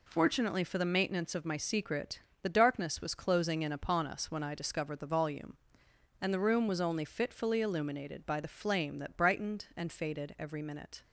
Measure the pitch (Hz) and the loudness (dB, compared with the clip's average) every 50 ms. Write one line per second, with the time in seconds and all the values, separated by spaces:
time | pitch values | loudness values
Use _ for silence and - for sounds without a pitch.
0 | _ - - 170 165 - - - 233 208 - 185 175 - - 185 180 175 180 185 | _ -2 4 4 4 6 6 2 0 2 2 0 0 0 0 0 2 4 4 4
1 | 196 - 190 175 165 - - 170 151 160 151 147 - - - 214 196 - 151 143 | 2 2 0 -2 -2 -2 -4 -4 -4 -4 -4 -4 -2 0 0 -2 0 0 -4 -4
2 | - - - - - _ _ _ - 185 165 214 226 247 254 - 180 156 - - | -4 -6 -12 -14 -14 _ _ _ -6 2 6 8 8 8 6 2 -4 -4 -4 -6
3 | - - - - - - 180 175 165 165 160 160 160 151 147 143 - - 175 165 | -6 -8 -8 -4 2 4 4 4 4 2 0 0 0 -2 -2 -4 0 0 0 0
4 | 156 135 - - - - 165 156 151 147 147 - 151 - - 160 147 147 147 143 | 0 -2 -4 -8 -6 -6 -4 -4 -4 -4 -6 -6 -6 -4 -2 -4 -4 -4 -6 -8
5 | 151 143 165 160 160 156 147 - - - - _ _ _ _ _ _ _ _ _ | -4 0 2 2 2 2 -2 -6 -10 -12 -14 _ _ _ _ _ _ _ _ _
6 | _ _ _ _ 190 190 196 185 196 214 226 233 233 214 185 170 180 165 165 160 | _ _ _ _ -2 0 0 2 4 4 4 4 4 2 2 2 0 0 0 -2
7 | 156 - - - 240 247 - - 226 226 226 226 220 214 180 156 147 147 143 143 | -4 -4 -2 -2 -2 -2 -2 -4 0 0 2 2 2 0 0 0 0 -2 -4 -6
8 | 139 143 139 - - - 151 151 151 151 - - - 208 202 185 156 143 139 143 | -8 -8 -10 -10 -4 -2 -2 -2 -4 -8 -12 -4 0 0 2 2 0 -2 -4 -6
9 | 139 - - - 175 180 196 - 208 208 214 202 - - - - 170 160 - - | -8 -8 0 4 4 4 4 2 -2 -4 -4 -6 -8 -12 -8 -6 -6 -6 -4 -4
10 | 165 156 151 151 143 143 139 - 156 147 156 151 151 151 147 147 - - - - | -4 -4 -4 -4 -6 -8 -8 -10 -8 -6 -6 -6 -6 -6 -8 -10 -12 -14 -16 -18
11 | - _ | -18 _